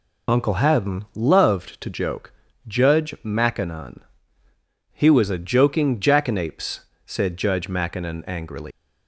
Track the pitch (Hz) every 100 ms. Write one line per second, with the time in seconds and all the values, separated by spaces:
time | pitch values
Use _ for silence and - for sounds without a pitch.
0 | _ _ - 120 113 92 143 143 98 95
1 | 104 - 120 190 139 95 - - 107 -
2 | 85 58 - _ _ _ 113 107 131 156
3 | 156 - 110 107 117 - 87 80 65 -
4 | - _ _ _ _ _ _ _ _ _
5 | 151 139 101 90 87 123 143 160 147 113
6 | 143 143 143 101 82 - - - _ _
7 | - - 98 90 107 92 - 92 87 92
8 | 87 82 80 90 80 69 76 - _ _